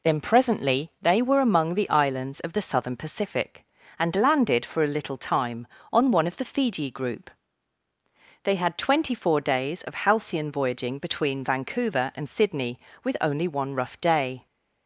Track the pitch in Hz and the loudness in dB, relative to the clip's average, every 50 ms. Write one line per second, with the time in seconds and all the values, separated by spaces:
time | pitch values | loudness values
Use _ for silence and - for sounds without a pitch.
0 | _ 165 156 151 - - 226 247 262 - 214 - - 139 131 135 156 - _ _ | _ 2 0 0 0 4 4 4 6 4 0 0 2 0 0 0 -2 -8 _ _
1 | - 165 180 226 247 247 277 277 269 240 190 165 160 165 175 202 208 - - 151 | 0 2 2 2 2 2 2 2 4 4 4 4 2 2 0 -2 0 2 2 2
2 | 143 139 131 131 131 135 139 - - 165 - 208 190 - - 127 - 127 123 - | 2 2 0 -2 -4 -4 -6 -6 -6 -4 -4 -2 -2 0 0 -2 -2 -2 -8 -6
3 | - 151 - - 208 - - 123 - - _ - _ _ _ _ _ - - - | -6 -8 -4 -4 -6 -2 -2 -4 -4 -4 _ -20 _ _ _ _ _ -20 -4 -2
4 | 165 170 160 190 226 277 311 294 240 180 127 120 - - - 165 156 147 143 151 | -2 0 2 2 4 4 4 4 4 4 2 0 0 -2 0 0 0 2 0 -4
5 | - - 139 - - - 170 147 127 120 120 117 120 _ - - - - - 226 | -4 -6 -8 -8 -2 0 0 0 0 -2 -6 -8 -12 _ -20 -20 -12 0 2 2
6 | 262 269 220 170 156 170 - - 254 - - 277 269 240 190 - 147 131 - - | 4 4 4 4 2 2 -2 -4 -8 -4 -2 0 0 0 0 -2 -6 -6 -4 -4
7 | 131 123 107 - - - - _ _ _ _ _ _ _ _ _ _ _ _ _ | -4 -4 -4 -6 -12 -20 -20 _ _ _ _ _ _ _ _ _ _ _ _ _
8 | _ _ _ _ _ - - _ _ 202 196 175 180 175 - - - - 277 320 | _ _ _ _ _ -20 -20 _ _ -2 0 2 0 -2 -2 -2 0 2 2 2
9 | 311 - 247 - - 175 156 147 143 151 135 127 131 143 170 - - - - - | 2 -2 -4 -2 0 2 2 2 2 0 0 0 0 -4 -6 -6 -8 -10 -10 -2
10 | - 196 214 220 - - - 160 151 151 135 147 135 127 123 - 131 123 131 139 | 2 2 2 2 2 -2 -4 -4 -4 -4 -2 -2 -2 -2 -2 -2 -4 -6 -4 -6
11 | - 165 - - 160 139 135 135 131 147 131 131 131 - - 247 247 226 170 131 | -6 -6 -4 -2 -2 -2 -2 -2 -2 -2 -2 -2 -4 -4 -4 -2 -2 0 0 -2
12 | 127 139 _ - 151 - - - 214 202 - 143 127 120 123 _ _ - - - | -2 -2 _ -6 -6 -4 2 2 2 2 2 -4 -4 -4 -6 _ _ -20 -20 -8
13 | _ 254 262 - - 156 143 143 170 180 147 139 135 135 139 127 127 - - _ | _ -6 -2 0 0 0 0 0 -2 -2 -2 -2 -4 -2 -2 -4 -4 -4 -6 _
14 | - 170 165 151 135 127 131 123 _ _ _ _ _ _ _ _ _ | 2 2 2 2 2 -2 -6 -10 _ _ _ _ _ _ _ _ _